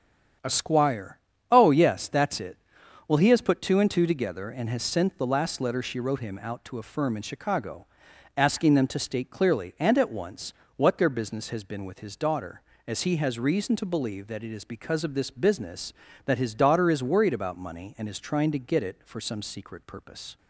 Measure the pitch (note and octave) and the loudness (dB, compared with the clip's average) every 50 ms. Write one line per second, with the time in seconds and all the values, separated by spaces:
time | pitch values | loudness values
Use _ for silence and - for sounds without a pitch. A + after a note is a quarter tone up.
0 | _ _ _ _ _ _ _ _ - C3 - - - - D#3 D3+ D3 C#3+ B2 G#2 | _ _ _ _ _ _ _ _ -6 -4 -4 -4 -2 2 4 4 4 4 0 -4
1 | F#2 - - _ _ _ _ _ _ _ A#3+ B3 A#3 E3 C#3 D3+ E3+ C#3 F#2+ - | -10 -14 -18 _ _ _ _ _ _ _ 8 8 8 8 8 6 6 4 4 -2
2 | - - - C#3+ C#3+ - - - G2 F2+ - _ _ _ _ _ - - - - | -8 -2 2 2 2 2 -2 -8 -8 -10 -10 _ _ _ _ _ -20 -20 -20 -20
3 | _ - D3+ D3 F3 A#3 B3 A3+ - - F3 - - - F#3 G3 G#3 G3+ - F3 | _ 0 4 6 8 6 6 6 4 0 0 0 0 2 2 4 4 2 2 2
4 | E3+ E3 E3+ B2+ A#2 F#2+ E2+ F#2 G2 A2 B2+ C3 A#2 A2+ B2 A#2+ - - - E3+ | 2 2 2 -2 -2 -6 -6 -8 -10 -10 -8 -6 -4 -4 -4 -4 -4 -2 0 0
5 | F3+ F#3+ _ _ C3+ B2 C3+ C#3 D#3 E3 - - C3 B2 A#2 B2+ A#2+ - - B2+ | 0 0 _ _ -2 0 0 0 -2 -4 -4 -4 -4 -2 -2 -2 -6 -4 -8 -6
6 | A#2+ C3 C#3 C3+ B2 G#2 F#2+ G2 G#2+ A2+ A#2 B2 _ - - A#2 G#2+ - - D#3 | -4 -4 -4 -4 -4 -8 -10 -8 -8 -8 -10 -10 _ -12 -12 -12 -12 -8 -4 -2
7 | C#3+ C3 A2 G#2+ G#2 - - _ - G#3 G3 D#3 G#2 E2 D2+ E2+ - _ _ _ | -2 0 -2 -4 -6 -10 -12 _ -4 -2 -2 -2 -4 -6 -12 -12 -16 _ _ _
8 | _ - - - - - _ C#3 C#3 D3 - - - D#3 D3 C#3 C3 C3 - D3 | _ -20 -20 -20 -20 -8 _ 2 2 2 2 4 4 6 6 6 4 2 0 -6
9 | - - - B2 C3 _ - - F#3+ F#3 D#3 G#2+ F2+ F#2 _ _ D3 F#3+ B3+ C#4 | -6 -4 -4 -6 -6 _ -2 0 2 2 2 0 -2 -10 _ _ 2 4 4 4
10 | A#3+ C3+ A#2+ G2+ F2 F2+ - - - - _ _ _ _ _ - C#3 D3 - - | 2 0 -2 -8 -8 -8 -10 -12 -14 -14 _ _ _ _ _ 4 4 4 4 4
11 | F#3 D#3 C3 A#2 A2 - - G#2+ - - B2 A2+ G2+ _ G#2 G2 G2 F#2 F#2 - | 2 2 2 0 -4 -4 -6 -10 -8 -8 -8 -10 -8 _ -10 -10 -10 -10 -12 -12
12 | - G#2 G2+ _ - D3+ D#3 C3+ G2+ F2 F2 - _ _ _ _ _ - A2+ - | -14 -16 -8 _ -2 -2 -2 -4 -6 -10 -16 -18 _ _ _ _ _ -8 -6 -2
13 | - F3+ F3 D3+ D3+ C3+ A#2+ A#2 A#2+ C#3 E3 G#3 G3 - A#3 - A3 F3+ E3+ D#3+ | 0 0 0 0 0 -2 -2 0 0 0 0 0 0 -2 -2 -2 -2 -4 -2 -2
14 | C3 A2 G2 G2 G2 G#2 A2+ G#2+ A2+ A2+ A2 G#2 - _ A#2 - - - D#3+ D#3 | -2 -4 -6 -8 -10 -10 -10 -10 -8 -10 -10 -12 -12 _ -14 -14 -4 -4 -2 -2
15 | E3 D#3 C3+ C3+ C3 - _ B2 C#3+ G3+ G#3 D3 G#2+ E2+ F2 - - - - _ | -2 -2 -2 -4 -4 -4 _ 2 2 2 2 2 -6 -10 -10 -12 -14 -14 -16 _
16 | - - - - _ - C3 A2+ C3 A2+ G#2+ A2 C#3 C#3 D#3 F3 F3+ E3+ D#3+ C3+ | -20 -20 -20 -10 _ -2 0 0 0 -4 2 4 4 4 6 4 4 2 2 0
17 | B2+ B2 E3 G#3 A3 F#3 C3 G2 G2 F2+ F2 F2+ F#2 F2 E2 E2+ F2+ G2+ - - | 0 0 0 2 2 2 0 -2 -4 -6 -6 -8 -10 -10 -10 -10 -12 -14 -10 -8
18 | A2 G#2+ G2 - - - D3+ D3 D3+ D#3 D3 C#3 B2 - E3 D3+ G#2 F#2 - _ | -8 -8 -8 -10 -8 -4 -2 0 0 0 -2 -4 -4 -2 -2 -2 -2 -4 -10 _
19 | _ - - A2+ - - A2+ G#2 G2+ - - G#2 - - F#2+ E2+ _ - - F2 | _ -14 -14 -10 -8 -8 -8 -8 -8 -10 -12 -14 -14 -14 -18 -18 _ -16 -16 -16
20 | _ - - - - - - _ _ | _ -16 -18 -18 -16 -18 -18 _ _